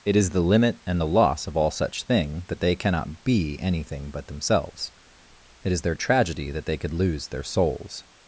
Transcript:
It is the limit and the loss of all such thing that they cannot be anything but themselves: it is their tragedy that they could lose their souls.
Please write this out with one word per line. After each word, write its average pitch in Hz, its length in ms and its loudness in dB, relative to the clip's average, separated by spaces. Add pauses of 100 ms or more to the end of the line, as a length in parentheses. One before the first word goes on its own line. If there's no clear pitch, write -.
It 101 120 2
is 98 160 4
the 92 100 2
limit 110 440 4
and 90 160 0
the 82 80 2
loss 82 400 2
of 76 100 -4
all 78 140 4
such - 320 -4
thing 85 440 0
that - 140 -6
they 90 140 2
cannot 82 500 -4
be 85 340 0
anything 78 520 -4
but 71 160 -10
themselves: 76 640 -2 (720)
it 92 100 0
is 85 80 0
their 82 140 0
tragedy 82 560 0
that 76 140 -6
they 80 120 -2
could 76 160 -6
lose 85 340 0
their 69 160 -8
souls. - 600 -2 (240)